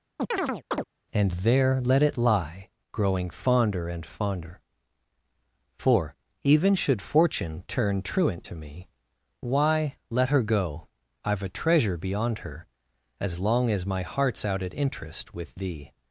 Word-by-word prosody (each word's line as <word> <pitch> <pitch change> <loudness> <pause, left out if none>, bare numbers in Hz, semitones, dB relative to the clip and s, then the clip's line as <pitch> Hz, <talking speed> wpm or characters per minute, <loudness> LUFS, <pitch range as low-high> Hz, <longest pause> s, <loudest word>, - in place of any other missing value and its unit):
And 100 -3 +2
there 130 +8 +3
let 130 +3 +4
it 150 - +2
lie, 95 -6 0 0.2
growing 95 -4 0
fonder 105 -5 +1
and, 85 -1 -6
fonder 90 -3 -5 1.2
For, 95 - +2 0.3
even 155 +8 +5
should 135 - +1
Fortune 105 - +1
turn 100 -5 -1
truant 150 - 0
to - - -10
me, 80 +3 -12 0.5
Why, 150 +3 +1
let 125 +3 +1
her 140 -4 +4
go 95 -8 -1 0.3
I've 105 -1 -1
a 95 - -3
treasure 145 - +2
beyond 105 +6 -2
her, 80 +3 -11 0.5
As 90 -4 -2
long 115 +4 +2
as 95 -4 0
my 95 -1 -2
heart's 135 +4 0
out 95 -2 -1
at 90 - -5
interest 135 - -4
With 85 0 -9
thee! 85 -7 -7
100 Hz, 135 wpm, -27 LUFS, 90-130 Hz, 1.2 s, even